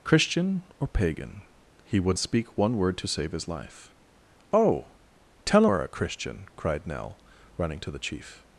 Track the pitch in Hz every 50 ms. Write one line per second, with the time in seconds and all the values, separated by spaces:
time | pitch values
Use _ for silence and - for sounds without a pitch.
0 | _ - 160 160 160 - - 165 175 190 190 180 - - - _ 143 - - -
1 | 98 82 76 - 71 - 98 101 - - - - - - _ - _ - - 98
2 | 90 95 92 - - - - 117 113 - - - 101 107 123 104 90 92 92 -
3 | - 92 - - 76 80 82 80 - - 85 73 62 - - - - - _ _
4 | _ _ _ _ _ _ _ _ _ _ - 220 226 170 90 67 - - - _
5 | _ _ _ _ _ _ _ _ _ - - 208 220 214 101 82 65 - - -
6 | 92 - - - - 65 57 - 95 - _ - - 90 76 73 - 85 73 62
7 | 52 57 - - - - - - - - - - 87 80 76 78 - - 73 69
8 | - - 78 69 - - - - - _ _